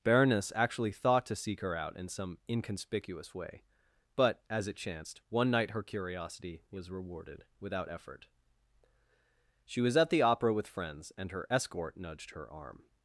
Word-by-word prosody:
Berenice 115 -4 +6
actually 115 -1 +2
thought 125 +4 +4
to 110 - -3
seek 105 -1 -4
her 95 -3 -2
out - - -5
in 90 -1 -9
some 90 -2 -7
inconspicuous 115 -5 -4
way, - - -10 0.5
but, - - +4
as 110 -2 -1
it 105 - -5
chanced, 80 -5 -8
one 120 +3 +3
night 115 -4 +3
her 110 -1 -4
curiosity 90 -4 -7
was 95 -3 -11
rewarded 90 -3 -11
without 95 -4 -5
effort. 85 - -13 1.4
She 120 - -3
was 120 +3 +4
at 165 0 +8
the 165 -3 +6
opera 115 -1 +6
with 105 - -2
friends, 80 -5 -8
and - - -7
her - - -6
escort - - 0
nudged - - -11
her - - -12
arm. - - -15
105 Hz, 165 wpm, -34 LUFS, 90-115 Hz, 1.4 s, at